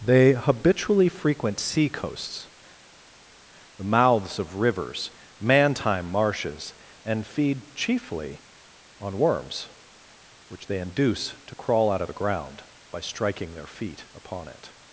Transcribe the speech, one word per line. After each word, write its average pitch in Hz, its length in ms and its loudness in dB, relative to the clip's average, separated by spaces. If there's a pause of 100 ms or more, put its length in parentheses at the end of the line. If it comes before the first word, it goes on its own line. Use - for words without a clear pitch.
They 131 300 8
habitually 165 760 4
frequent 147 500 -2
sea - 280 0
coasts, - 640 -8 (1300)
the 95 40 -8
mouths 110 540 4
of 90 200 -6
rivers, 95 520 -2 (320)
mantime 123 640 2
marshes, 92 720 -2 (280)
and 110 220 -2
feed 139 480 -2
chiefly 80 720 -4 (580)
on 98 160 -6
worms, 101 520 -2 (800)
which - 180 -16
they 98 100 -4
induce 92 560 -2 (140)
to - 80 -16
crawl 110 360 2
out 92 120 0
of 82 60 -6
the 82 60 -10
ground 82 520 -4 (240)
by 87 120 -10
striking 98 520 -4
their 78 140 -12
feet - 380 -10 (100)
upon 87 320 -12
it. - 260 -20 (180)